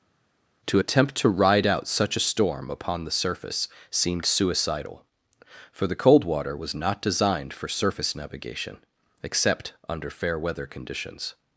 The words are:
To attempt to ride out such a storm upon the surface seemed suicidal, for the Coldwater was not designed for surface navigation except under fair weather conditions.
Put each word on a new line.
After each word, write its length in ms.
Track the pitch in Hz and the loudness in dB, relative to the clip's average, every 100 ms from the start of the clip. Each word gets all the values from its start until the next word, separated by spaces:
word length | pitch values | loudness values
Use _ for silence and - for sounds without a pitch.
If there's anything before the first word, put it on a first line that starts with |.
| _ _ _ _ _ _ - | _ _ _ _ _ _ 0
To 120 | 98 | 2
attempt 400 | - 131 135 - | 4 4 2 4
to 120 | 117 | 2
ride 380 | 92 95 104 101 | 4 4 6 4
out 220 | 87 - | 0 -2
such 280 | - 104 - | -2 0 0
a 100 | - | -2
storm 440 | - 95 69 67 | 2 0 0 -8
upon 340 | 71 - 85 | -8 -4 -4
the 60 | 80 | -4
surface 580 | - 92 87 - - - - - | -4 -4 -6 -8 -8 -8 -12 -8
seemed 360 | - - 87 82 | -2 -2 0 0
suicidal, 760 | - 95 82 - 76 69 - _ _ _ _ - - - | 2 2 0 -2 -4 -8 -14 _ _ _ _ -20 -20 -20
for 140 | - 92 | -4 -4
the 100 | 87 | 4
Coldwater 600 | 131 147 87 73 71 | 8 8 6 -2 -2
was 200 | 73 80 | -6 -8
not 280 | 80 87 101 | -4 -2 -2
designed 520 | 104 87 101 85 69 | -2 2 2 0 -6
for 140 | - - | -10 -8
surface 480 | - 98 - - 78 | -2 -2 -2 -6 -6
navigation 640 | 73 - 58 57 - 50 _ _ _ _ | -10 -10 -10 -10 -10 -12 _ _ _ _
except 480 | - - 107 - - _ - | -6 0 0 0 -6 _ -8
under 220 | 80 73 | -8 -8
fair 280 | - 87 80 | -4 -4 -2
weather 280 | 82 76 69 | -4 -4 -10
conditions. 680 | - 65 67 - 90 - - _ | -10 -10 -8 -10 -10 -12 -14 _